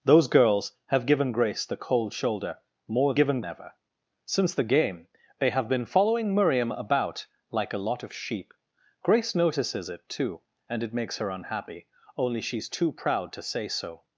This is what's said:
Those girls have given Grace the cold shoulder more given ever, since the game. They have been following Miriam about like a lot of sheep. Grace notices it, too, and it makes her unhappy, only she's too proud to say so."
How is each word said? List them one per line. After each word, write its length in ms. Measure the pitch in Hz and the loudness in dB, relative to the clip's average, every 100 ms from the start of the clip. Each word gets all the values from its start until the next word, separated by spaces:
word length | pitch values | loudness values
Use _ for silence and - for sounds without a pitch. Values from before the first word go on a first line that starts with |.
Those 240 | 135 160 131 | 8 6 8
girls 460 | 143 117 101 - _ _ | 6 6 4 -2 _ _
have 180 | 135 | 0
given 260 | 120 143 135 | 2 2 2
Grace 340 | 113 113 98 | 0 0 -2
the 120 | - 104 | -8 -8
cold 340 | - 123 110 | 0 0 0
shoulder 460 | - 127 107 90 - _ _ - | -4 -2 -2 -4 -8 _ _ -4
more 260 | 113 139 | 0 2
given 260 | 123 143 131 | 2 2 0
ever, 300 | 90 - 90 _ _ _ _ _ | -6 -12 -16 _ _ _ _ _
since 300 | - - 190 | -6 0 0
the 100 | - | 0
game. 440 | 113 139 127 87 - _ _ _ | 2 2 2 -4 -16 _ _ _
They 120 | 131 | 0
have 180 | 131 113 | 0 0
been 160 | 131 | -2
following 500 | 120 190 208 233 220 | 2 2 2 2 0
Miriam 380 | 196 185 131 117 | 2 4 2 0
about 540 | - 107 139 98 - - _ _ | -4 0 0 0 -6 -16 _ _
like 240 | 113 104 | -4 -4
a 40 | 104 | -4
lot 240 | 101 123 | -4 -4
of 120 | 110 | -6
sheep. 400 | - - 104 - _ _ _ _ _ | -10 -6 -6 -8 _ _ _ _ _
Grace 320 | - 226 226 | 2 2 2
notices 560 | 175 170 147 - 107 87 | 0 2 0 -4 -6 -8
it, 180 | 87 _ | -12 _
too, 320 | - 127 82 _ _ _ | -4 -4 -4 _ _ _
and 120 | 120 | -6
it 120 | 113 | -4
makes 240 | 120 113 - | -4 -6 -4
her 120 | 104 | -4
unhappy, 560 | 92 92 107 98 87 _ _ - - | -6 -6 -8 -8 -16 _ _ -14 -4
only 240 | 127 117 | -2 -2
she's 300 | - 113 - | -4 -6 -8
too 220 | - 170 | -2 -2
proud 420 | - 156 117 87 | 0 -2 -2 -4
to 100 | - | -10
say 260 | - 123 104 | -8 -6 -6
so." 360 | - 87 82 _ | -6 -8 -14 _